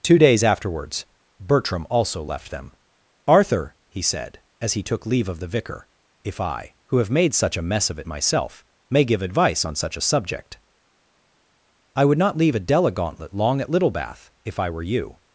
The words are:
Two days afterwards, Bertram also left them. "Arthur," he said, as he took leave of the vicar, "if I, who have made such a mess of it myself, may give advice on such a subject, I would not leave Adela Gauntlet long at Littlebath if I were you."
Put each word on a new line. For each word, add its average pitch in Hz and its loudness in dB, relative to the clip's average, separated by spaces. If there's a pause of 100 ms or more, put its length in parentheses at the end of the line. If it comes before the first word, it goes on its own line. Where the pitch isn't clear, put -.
Two 170 6
days 131 8
afterwards, 87 -2 (340)
Bertram 92 0
also 113 -2
left 76 -8
them. 65 -12 (540)
"Arthur," 143 4 (120)
he - -10
said, - -6 (200)
as 113 -4
he 104 -4
took 104 -6
leave 113 -2
of 85 -8
the 87 -8
vicar, - -8 (360)
"if 104 -8
I, 76 -6 (140)
who 131 0
have 107 0
made 156 2
such 95 0
a 92 -4
mess 95 -2
of 78 -10
it 78 -12
myself, 76 -4 (260)
may 143 4
give 113 2
advice 98 0
on 78 -6
such - -6
a - -4
subject, 92 -4 (1400)
I 139 4
would 147 4
not 175 2
leave 160 2
Adela 123 2
Gauntlet 82 -6
long 117 0
at - -6
Littlebath 92 -2 (140)
if 104 -6
I 90 -2
were 82 -6
you." 87 -4 (180)